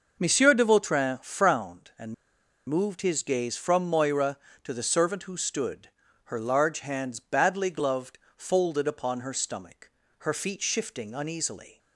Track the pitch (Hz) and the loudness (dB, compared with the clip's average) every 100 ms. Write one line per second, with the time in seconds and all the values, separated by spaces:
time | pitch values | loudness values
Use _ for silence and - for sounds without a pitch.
0 | _ _ 170 - 269 247 226 214 - 147 | _ _ 0 6 6 8 6 4 4 0
1 | 135 127 - - 190 131 95 90 - - | 0 -2 -10 2 4 4 -2 -14 -20 -14
2 | 113 113 _ _ _ _ - 156 208 180 | -12 -12 _ _ _ _ -4 -2 -2 -2
3 | 190 151 - 127 120 - - 180 180 160 | -2 -2 -2 -2 -2 -6 0 0 2 2
4 | 147 143 139 139 _ _ - 120 113 170 | 2 2 -2 -4 _ _ -10 -6 0 2
5 | 170 196 185 180 - 151 113 - - _ | 2 0 -10 -8 -6 -2 -4 -6 -16 _
6 | _ _ _ 120 113 135 156 151 139 135 | _ _ _ -6 0 2 2 0 -8 -6
7 | 131 117 _ 139 175 190 190 151 139 131 | -6 -10 _ 2 2 2 -6 -2 -2 -2
8 | 127 _ _ _ - 185 175 147 143 147 | -6 _ _ _ 0 2 2 0 -2 -4
9 | 127 123 127 127 - 110 90 - - _ | -4 -4 -6 -6 -6 -8 -12 -20 -20 _
10 | _ _ - 151 190 196 - - 214 - | _ _ -4 -4 -6 -6 -4 -4 -6 -10
11 | 107 123 151 165 - 95 - _ _ | -10 -8 -6 -6 -6 -8 -16 _ _